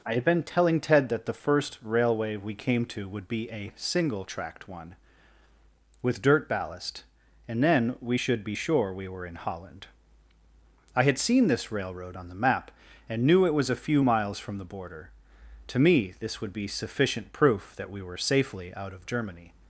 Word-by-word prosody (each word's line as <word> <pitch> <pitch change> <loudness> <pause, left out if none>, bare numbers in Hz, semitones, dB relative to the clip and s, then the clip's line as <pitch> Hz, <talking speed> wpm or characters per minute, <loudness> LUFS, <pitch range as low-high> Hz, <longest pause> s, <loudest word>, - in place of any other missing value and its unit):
I 115 - -3
had 125 - -1
been 170 0 +4
telling 165 +1 +2
Ted 150 -4 +5
that 115 - -3
the 115 - -3
first 145 +3 0
railway 110 -1 +1
we 105 +1 -8
came 120 +2 0
to 105 -4 -9
would 100 -1 -10
be 115 +2 -5
a 105 -2 -9
single 155 - -1
tracked - - -10
one, 85 -1 -14 1.1
with 125 -1 -2
dirt 145 +3 +5
ballast, - - -5 0.4
and 115 +2 -1
then 125 -7 +4
we 125 0 0
should 120 -4 0
be 105 -1 -6
sure 105 - 0
we 95 0 -9
were 95 -1 -10
in 85 -1 -13
Holland. - - -10 1.1
I 125 - +6
had 140 -2 +4
seen 245 - +5
this 115 - 0
railroad 90 -2 -7
on 90 -1 -13
the 90 - -15
map, - - +1 0.4
and 115 +3 -1
knew 185 +4 +7
it 160 - +2
was 140 -4 +1
a 125 - +1
few 145 +2 +2
miles 110 -5 +2
from 100 -1 -9
the 95 - -10
border. 90 -4 -13 0.6
To - - -4
me, 130 - +5
this 110 - -6
would 110 -4 -7
be 105 0 -6
sufficient 100 - -2
proof - - +3
that - - -9
we 100 0 -10
were 90 -1 -12
safely 100 -11 0
out 100 -1 -9
of 95 -1 -18
Germany. 95 -7 -7
115 Hz, 190 wpm, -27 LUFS, 95-135 Hz, 1.1 s, knew